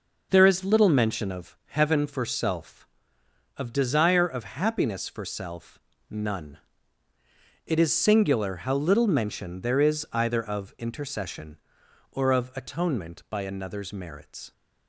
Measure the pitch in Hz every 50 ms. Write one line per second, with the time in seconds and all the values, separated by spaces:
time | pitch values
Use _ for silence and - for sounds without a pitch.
0 | _ _ _ _ _ _ - 190 185 196 185 185 180 190 208 214 214 190 151 127
1 | 113 110 - - 107 98 95 90 85 - - _ _ _ - 151 151 147 160 147
2 | 147 139 - 135 120 - - - - 104 92 85 - - - - - _ _ _
3 | _ _ _ _ _ _ _ _ _ _ _ - 131 120 113 139 135 120 135 151
4 | 160 175 185 180 175 165 127 123 - - - 135 180 220 226 - 160 117 98 90
5 | - - _ - 98 - - - 98 87 85 85 - - - _ _ _ _ _
6 | _ _ 107 107 107 107 101 90 78 73 73 - _ _ _ _ _ _ _ _
7 | _ _ _ _ _ _ _ _ _ _ _ _ _ - 165 151 165 156 - -
8 | - 208 214 220 208 151 131 110 104 98 92 87 - 131 135 139 147 160 202 226
9 | 240 214 175 127 107 104 - - 101 87 87 92 95 120 127 139 147 151 151 147
10 | - _ - 117 117 117 117 117 110 - 104 104 98 98 _ - 120 117 - -
11 | 147 - - 107 95 - - - - 78 76 _ _ _ _ _ _ _ _ _
12 | _ _ _ 139 135 131 131 127 123 127 _ 135 - - - 160 180 175 147 107
13 | 82 82 85 - - _ - 104 98 98 98 98 95 92 101 101 101 - - 98
14 | 90 85 73 73 73 _ - - - - _ _ _ _ _ _ _